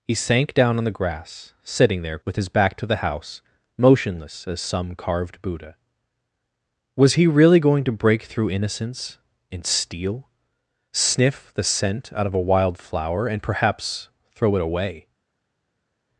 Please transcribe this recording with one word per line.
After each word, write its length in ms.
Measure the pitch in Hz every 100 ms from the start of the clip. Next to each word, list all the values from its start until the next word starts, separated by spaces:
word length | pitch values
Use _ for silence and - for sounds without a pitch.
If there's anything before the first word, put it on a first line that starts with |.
He 120 | -
sank 380 | 113 - 120 147
down 240 | - 123 117
on 60 |
the 80 | 113
grass, 600 | 95 90 78 - - - _
sitting 380 | - - 120 92
there 180 | 80 80
with 100 | -
his 140 | 101 98
back 280 | 107 98 -
to 100 | 107
the 100 | 104
house, 440 | 87 71 - - _ _ _ -
motionless 680 | 127 135 - 87 76 - -
as 140 | 87
some 340 | - 95 90
carved 460 | 87 - 87 87 -
Buddha. 340 | 95 82 78 _ _ _ _ _ _ _ _ _ _ _ _ -
Was 180 | 135
he 120 | 156 170
really 320 | 147 165 175
going 260 | 147 143
to 60 | 131
break 320 | 107 110 110
through 280 | - - 110
innocence, 680 | 95 101 - 113 127 - - _ _ _
and 140 | 90
steal? 640 | - - - 82 92 120 - _ _ _ _ _ _
Sniff 580 | - - - 127 - _
the 80 | -
scent 500 | 101 - 101 90 -
out 140 | - 101
of 80 |
a 60 | 95
wild 360 | 90 95 95 87
flower, 500 | - 87 80 90 117
and 160 | 107
perhaps 680 | - 120 110 - - - - _ _
throw 220 | _ 110
it 60 | 98
away? 460 | 82 87 98 80 _ _ _ _ _ _ _ _ _ _ _